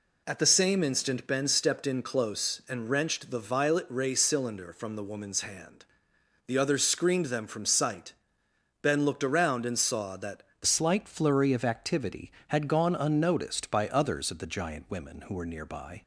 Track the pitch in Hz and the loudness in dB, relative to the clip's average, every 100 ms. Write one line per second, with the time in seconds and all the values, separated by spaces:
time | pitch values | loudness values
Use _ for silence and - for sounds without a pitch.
0 | _ _ - 147 151 - 185 196 147 127 | _ _ -8 2 4 6 4 4 2 0
1 | - 123 - 135 139 - 151 139 143 131 | -2 -4 -2 -2 2 2 2 0 -2 -4
2 | 117 135 113 98 - - - 127 113 139 | -2 0 0 -2 -4 -6 -8 -8 -2 -2
3 | 156 - - 123 101 131 147 170 - 123 | 0 -4 -6 -8 -2 0 2 2 0 -4
4 | 135 127 - 147 123 101 87 - 113 107 | -2 0 2 2 -2 -6 -12 -10 -8 -6
5 | 101 104 101 95 - 95 80 - - _ | -6 -8 -4 -6 -6 -12 -18 -20 -20 _
6 | _ _ _ _ - 131 139 139 - - | _ _ _ _ -4 0 2 2 2 2
7 | 175 180 151 120 107 110 98 - 131 95 | 2 2 0 -4 -6 -6 0 0 0 -4
8 | - _ _ _ _ _ _ _ 147 147 | -16 _ _ _ _ _ _ _ 2 4
9 | 143 135 139 160 170 123 120 120 - 117 | 2 2 0 2 2 0 -2 0 0 0
10 | 98 95 101 - _ _ - - 160 185 | -4 -8 -10 -10 _ _ 0 2 2 2
11 | - - 151 139 139 123 123 113 - 170 | -2 2 4 6 4 4 2 0 -2 -2
12 | 110 - - - - 151 147 156 170 175 | -2 -6 -14 -18 -2 0 2 2 2 2
13 | 147 151 165 170 - - - 107 104 135 | 2 4 4 2 -2 -6 -2 0 2 2
14 | 147 73 - 80 80 101 82 78 - 95 | 2 -2 -4 -6 -6 -4 -4 -8 -8 -8
15 | 73 80 - 95 85 82 78 80 71 92 | -8 -14 -8 -6 -4 -6 -8 -10 -10 -14